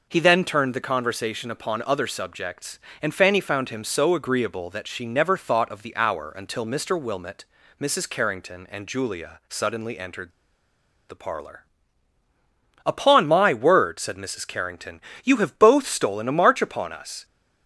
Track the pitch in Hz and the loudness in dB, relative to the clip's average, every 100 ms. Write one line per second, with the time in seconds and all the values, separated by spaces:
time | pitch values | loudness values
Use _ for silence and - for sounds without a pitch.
0 | _ 170 160 175 175 151 135 110 - 127 | _ 4 6 6 4 0 0 -4 -2 -2
1 | 120 - 113 110 120 110 - 110 120 139 | -2 -2 -6 -6 -10 -8 -4 -4 0 0
2 | 117 - 92 - 90 - - - - - | -2 -6 -8 -8 -10 -8 -16 -18 -20 -8
3 | 151 - 190 202 180 143 127 110 107 - | -8 4 4 4 0 -4 -4 -8 -4 0
4 | 151 170 131 127 107 92 87 104 - - | 2 2 0 0 0 -4 -8 -10 -10 -10
5 | 117 120 170 185 - 117 113 104 117 - | -4 0 0 0 0 0 0 -6 -10 -2
6 | 113 87 76 95 98 - 113 143 - 180 | 0 0 -8 -12 -10 -6 -4 -6 -4 -4
7 | 123 95 90 - - _ _ _ 143 - | -4 -6 -8 -14 -20 _ _ _ -6 -4
8 | - - 110 92 - 90 92 101 101 127 | -6 -2 -2 -4 -12 -16 -12 -12 -8 -4
9 | 127 90 78 82 _ - 107 113 110 120 | -4 -4 -10 -18 _ -4 -4 -2 -8 -8
10 | 92 95 90 _ _ _ _ _ _ _ | -12 -12 -14 _ _ _ _ _ _ _
11 | _ - 98 78 73 73 _ _ _ _ | _ -12 -8 -8 -10 -18 _ _ _ _
12 | _ _ _ _ _ _ _ _ 151 - | _ _ _ _ _ _ _ _ -6 2
13 | 277 285 151 170 202 117 139 180 90 - | 6 6 6 4 4 4 6 6 4 -4
14 | - 95 98 - - 107 90 90 - 82 | -10 -8 -10 -10 -8 -6 -8 -8 -16 -16
15 | - - - 262 175 _ 214 285 - - | -18 -6 0 2 2 _ 8 8 0 -2
16 | 117 101 117 156 202 262 - - 87 80 | -2 -2 -2 6 6 4 -4 -4 -6 -8
17 | - - - _ _ _ | -14 -16 -16 _ _ _